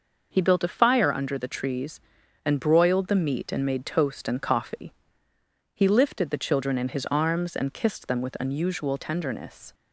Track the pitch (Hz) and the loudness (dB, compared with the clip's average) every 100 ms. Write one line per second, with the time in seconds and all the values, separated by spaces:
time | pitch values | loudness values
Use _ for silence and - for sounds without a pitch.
0 | _ _ _ 196 180 180 175 - 233 262 | _ _ _ 0 2 2 0 2 4 4
1 | 160 143 139 139 131 - 139 127 143 - | 2 0 -4 -4 -6 -4 -4 -4 -6 -10
2 | _ _ _ _ 151 143 151 160 175 185 | _ _ _ _ -2 0 4 6 6 2
3 | 185 196 156 131 - 139 135 135 - - | 2 0 2 -2 -2 -2 -2 -2 -2 0
4 | 143 - - 123 - 120 - - - _ | 0 -2 -6 -4 0 0 0 -12 -14 _
5 | _ _ _ _ _ _ _ _ 190 208 | _ _ _ _ _ _ _ _ 4 4
6 | 285 - 151 143 - 139 131 127 127 139 | 2 0 -4 -2 0 0 0 -2 -2 -4
7 | - 147 160 170 175 - 135 - 220 - | -2 0 2 0 -2 -4 -4 -2 -4 -4
8 | - 123 127 - 135 139 175 175 143 135 | -6 -4 -4 -4 -4 -2 -2 -2 -4 -4
9 | - 165 147 113 80 - - _ _ | -4 -4 -4 -6 -10 -16 -20 _ _